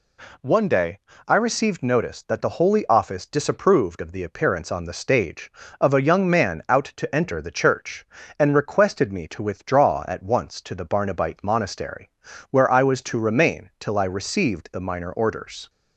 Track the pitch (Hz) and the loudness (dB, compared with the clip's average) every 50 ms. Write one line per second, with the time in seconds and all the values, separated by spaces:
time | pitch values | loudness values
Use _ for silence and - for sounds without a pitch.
0 | _ _ _ _ - - - _ - 127 165 220 220 170 117 95 87 82 - _ | _ _ _ _ -20 -20 -20 _ -2 2 2 2 4 2 2 2 2 0 -4 _
1 | _ _ _ - _ - 151 196 233 233 - - 226 214 185 - - 123 123 117 | _ _ _ -20 _ 2 2 2 2 0 -2 0 -2 -2 -2 -2 -2 2 2 2
2 | 87 76 - - _ - 110 107 - 110 - - 165 190 208 214 - - 113 107 | 0 -2 -10 -14 _ -6 -4 -2 -2 -6 0 2 2 2 2 2 2 4 4 4
3 | 98 - 98 90 - _ - 147 - - 127 - - 185 202 151 104 85 82 - | 4 2 -10 -10 -10 _ -6 -4 -2 -2 -6 2 4 4 4 4 2 0 -4 -10
4 | 90 82 92 95 87 82 _ - 160 135 98 82 - - 101 90 85 82 82 - | -12 -10 -8 -8 -8 -8 _ -2 -2 -2 -2 -2 -4 -6 -8 -6 -6 -8 -10 -10
5 | - - 135 123 95 76 - - - - _ - - - - _ - 139 139 139 | 0 2 2 2 2 -2 -8 -14 -18 -20 _ -20 -20 -20 -4 _ 2 2 2 2
6 | 135 151 170 196 196 180 175 175 131 95 82 80 - - 120 139 139 - _ - | 4 4 2 2 4 2 2 2 2 0 -2 -6 -2 2 2 2 0 -2 _ -10
7 | - - - 151 175 - 85 80 73 98 - - - 147 110 - _ - - - | -8 -4 -2 -4 -2 -2 -4 -8 -8 -8 -6 0 2 2 2 0 _ -16 -16 -16
8 | - _ - - - - - - 151 143 143 147 143 - - - 208 202 - - | -18 _ -20 -20 -20 -20 -2 0 2 4 4 2 0 2 2 2 2 2 2 -2
9 | 135 101 98 92 80 - - - 107 104 98 _ _ - 131 139 143 104 73 71 | -4 -2 -2 -10 -10 -10 -10 -6 -6 -6 -6 _ _ 2 4 4 4 4 2 -2
10 | 76 - 92 - 92 95 120 113 76 71 - - _ - 110 92 90 - - 101 | -4 -6 -8 -8 -2 -2 -2 -2 -2 -4 -14 -16 _ -12 -10 -10 -6 -2 -2 -2
11 | 101 98 92 87 85 80 78 _ - 98 110 117 104 - - - 82 69 - - | -2 -2 -2 -2 -4 -4 -4 _ -4 -2 -2 0 -2 -4 -8 -10 -10 -10 -10 -14
12 | - _ _ _ _ - - - - _ - 131 131 - 127 127 135 135 131 127 | -18 _ _ _ _ -20 -20 -20 -12 _ 4 4 4 6 4 4 4 4 0 -2
13 | - - - 120 110 110 110 131 165 131 82 - 101 - _ _ - 117 104 101 | -4 -6 -4 -2 -2 0 2 2 2 2 0 -4 -14 -20 _ _ -6 -4 -2 -2
14 | 98 92 90 98 - - - 208 190 131 95 80 - - - 95 90 92 90 87 | -2 -2 -4 -6 -8 -4 -2 -2 0 0 -2 -4 -10 -12 -10 -8 -6 -6 -6 -8
15 | 87 90 - - - - - - - - - - - _ _ _ _ _ _ | -8 -8 -4 -2 -2 -2 -2 -4 -14 -14 -16 -18 -18 _ _ _ _ _ _